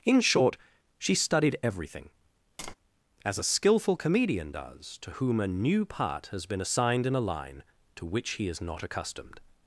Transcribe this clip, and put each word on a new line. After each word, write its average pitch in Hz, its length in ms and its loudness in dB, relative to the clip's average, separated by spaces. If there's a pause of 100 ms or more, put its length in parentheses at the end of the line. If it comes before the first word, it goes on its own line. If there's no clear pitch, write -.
In 254 180 6
short, - 360 4 (400)
she - 180 2
studied 151 460 2
everything, 90 480 -4 (1160)
as 101 140 -2
a - 40 -4
skillful 208 540 4
comedian 156 540 0
does 71 520 -12
to - 100 -12
whom 123 280 0
a 101 80 2
new 131 380 2
part 80 480 -4
has 92 120 -6
been 95 160 -4
assigned 123 460 2
in 131 80 0
a 131 60 0
line 69 420 -6 (320)
to - 100 -10
which 98 260 -4
he 101 180 -2
is 82 120 -6
not 85 220 -6
accustomed. - 580 -8 (260)